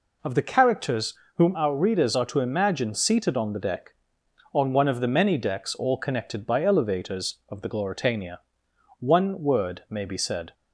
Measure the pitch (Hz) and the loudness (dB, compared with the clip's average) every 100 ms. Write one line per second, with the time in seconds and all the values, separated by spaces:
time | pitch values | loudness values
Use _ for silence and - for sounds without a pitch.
0 | _ _ 143 127 - - 254 220 - 113 | _ _ -2 -2 2 4 4 2 -2 -2
1 | - - _ - 170 180 151 139 196 208 | -4 -10 _ 2 2 4 -2 2 2 2
2 | 123 127 123 147 123 147 202 156 113 107 | 2 2 0 0 0 0 0 0 -2 -2
3 | - 226 - 127 107 104 98 87 - _ | 0 2 2 -2 -4 -2 -4 -4 -8 _
4 | _ _ _ _ _ 151 135 131 143 120 | _ _ _ _ _ 0 2 4 2 2
5 | 123 135 208 151 101 98 - - 127 131 | 0 2 2 2 -2 -4 -6 -4 -2 -2
6 | - 127 - 110 101 123 180 196 107 92 | -2 -4 -6 -8 -2 0 2 2 2 -2
7 | 87 95 - - _ 98 104 107 98 92 | -4 -6 -6 -10 _ -10 -6 -4 -4 -2
8 | 131 110 90 87 _ _ _ _ _ _ | -2 -2 -8 -14 _ _ _ _ _ _
9 | 127 170 196 196 143 123 90 90 _ 104 | 2 4 2 -2 2 2 0 -6 _ -6
10 | 95 95 - 92 82 _ _ | -6 -6 -4 -6 -8 _ _